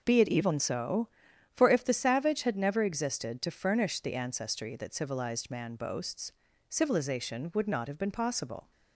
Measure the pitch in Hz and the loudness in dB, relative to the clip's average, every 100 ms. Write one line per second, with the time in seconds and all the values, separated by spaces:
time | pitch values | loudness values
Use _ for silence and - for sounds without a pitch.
0 | - 240 190 175 202 147 - 123 120 208 | 6 6 6 6 4 2 0 -2 0 -2
1 | 233 _ - _ _ - 247 240 - 240 | -2 _ -20 _ _ 4 6 6 4 0
2 | 254 262 294 294 247 196 196 208 208 147 | 2 2 2 0 -2 0 0 2 0 0
3 | 147 - 117 120 175 - 190 220 214 - | -4 -2 -6 -4 -6 -2 0 2 0 -2
4 | - 127 123 - 110 - 110 117 98 - | -4 -4 -4 -6 -6 -6 -8 -8 -10 -6
5 | 143 131 120 117 - 123 117 117 110 107 | -4 -2 -4 -6 -6 -8 -8 -8 -6 -6
6 | 185 - - _ _ _ _ - 311 196 | -8 -10 -12 _ _ _ _ -2 2 2
7 | 139 127 - 117 165 208 214 135 117 147 | 0 -4 -4 -6 -4 -2 -2 -2 -4 -4
8 | 196 - 233 - 123 92 - _ _ | -4 -2 -4 -4 -8 -10 -14 _ _